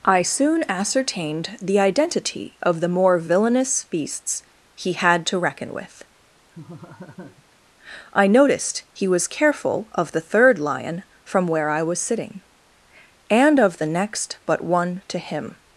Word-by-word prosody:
I 185 -2 +4
soon 305 - +1
ascertained 195 - -3
the 195 +2 +1
identity 285 - -1
of 175 -1 0
the 175 - 0
more 180 0 +3
villainous 230 +11 +1
beasts - - -5 0.3
he 185 - -5
had 175 0 +2
to 190 - +1
reckon 175 -6 -4
with; - - -14 2.1
I 200 0 +5
noticed 275 - +3
he 195 - -4
was 180 -1 +2
careful 295 -7 0
of 175 -5 -3
the 160 - -1
third 215 +9 +5
lion 160 +4 -5 0.2
from 185 -3 0
where 155 -2 -1
I 150 +1 -1
was 170 +2 -2
sitting, 215 0 -4 0.9
and 275 +7 +5
of 195 -8 +3
the 155 - -3
next 180 +7 -3
but 160 -2 0
one 180 +1 -1
to 180 - -5
him. 160 -3 -9
185 Hz, 140 wpm, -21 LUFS, 170-225 Hz, 2.1 s, I